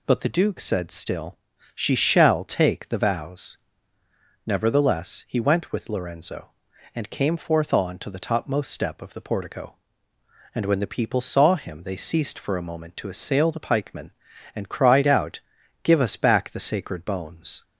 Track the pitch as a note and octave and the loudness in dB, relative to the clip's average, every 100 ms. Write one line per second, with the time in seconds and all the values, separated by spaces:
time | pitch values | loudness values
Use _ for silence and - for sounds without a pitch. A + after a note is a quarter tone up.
0 | - B2+ A#2+ E3+ G#3 - - F#2+ F2 - | 2 0 2 0 0 0 -2 -2 -2 -6
1 | - F2 D#2+ - _ _ _ - - - | -4 -6 -6 -14 _ _ _ -6 -2 0
2 | - F3+ D3 E2+ F#2 - D3+ E2 - G#2+ | 2 6 6 6 -2 2 2 2 -6 0
3 | G#2+ F2+ D#2 - - - _ _ _ _ | 0 0 -6 -6 -6 -6 _ _ _ _
4 | _ _ _ _ - G2 A2 C3+ C#3+ E2+ | _ _ _ _ -4 0 2 2 2 0
5 | F2 - - B2 A#2 E3+ - G2+ - G2+ | -2 -6 -4 -2 2 0 0 -6 -4 -6
6 | F2 E2+ - - - _ _ _ - A#2+ | -6 -8 -8 -10 -12 _ _ _ -12 -10
7 | G#2+ - C#3 E3+ - D#3 D3 G#2+ F2+ F#2 | -10 -2 0 0 0 0 2 0 0 -6
8 | - F#2 - A#2 - C#3 C#3+ - F2+ - | -10 -10 -2 -2 0 -4 -4 -4 -4 -4
9 | - F#2 - G#2+ E2+ - E2+ _ _ _ | -14 -14 -4 -4 -4 -10 -12 _ _ _
10 | _ _ _ _ - A#2+ G2 G2 G2+ - | _ _ _ _ -10 -6 0 0 0 -2
11 | A2 B2+ - - D#3 F3+ - D#2 F#2 F#2+ | -2 0 2 4 4 4 -4 -10 -8 -4
12 | - D#3+ C#3+ - - F2+ E2+ E2+ E2 - | 0 0 -2 -6 -4 -4 -4 -8 -10 -10
13 | G2+ - - C#3 E3 D3+ - A2+ - D#2 | -6 -6 0 0 0 -2 0 0 0 -14
14 | D#2+ _ _ - - - G2 - B2+ C3+ | -14 _ _ -20 -12 -10 -8 4 6 6
15 | C#3 B2+ D#2 - _ _ _ _ - D#3+ | 6 2 2 -10 _ _ _ _ 4 4
16 | B2 - B2+ G#2 - G#2 - G#2 - F2+ | 4 2 4 4 2 -6 -4 -4 -4 -6
17 | E2+ F#2+ D#2+ E2+ - - _ | -4 -4 -6 -10 -8 -8 _